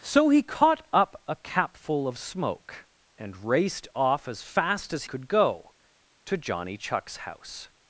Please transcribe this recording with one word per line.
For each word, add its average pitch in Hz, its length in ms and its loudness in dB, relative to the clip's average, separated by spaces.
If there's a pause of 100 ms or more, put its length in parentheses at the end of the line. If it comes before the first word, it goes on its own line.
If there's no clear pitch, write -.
So 302 260 6
he 285 120 8
caught - 500 2
up - 360 2
a 156 80 -4
capful - 720 -2
of 120 100 -6
smoke - 720 -6 (300)
and 98 280 -14
raced 151 500 0
off 135 320 2
as 117 140 -10
fast - 540 -2
as 147 100 -6
could 131 240 -10
go 143 460 0 (520)
to 196 100 -2
Johnny 92 400 -6
Chuck's - 420 -6
house. - 520 -14 (200)